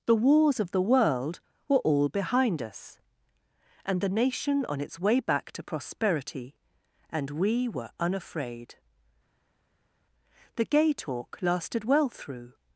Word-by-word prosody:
The 230 - +7
wars 285 +3 +5
of 195 -4 -2
the 185 - +2
world 175 - +2 0.3
were 280 -2 +5
all 145 - +2
behind 200 - +1
us 110 -3 -11 0.9
and 190 -2 -1
the 195 - +1
nation 260 +6 +1
on 145 -7 -4
its 145 - -8
way 210 +7 +3
back - - -1
to - - -8
prosperity 145 - -3 0.5
and 145 -3 -3
we 210 +11 0
were 120 - -7
unafraid. 155 -10 -4 1.8
The 230 - +1
gay 300 +3 +4
talk 125 - -7
lasted 180 +5 -1
well 280 +5 +4
through 125 - -12
190 Hz, 130 wpm, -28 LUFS, -, 1.8 s, The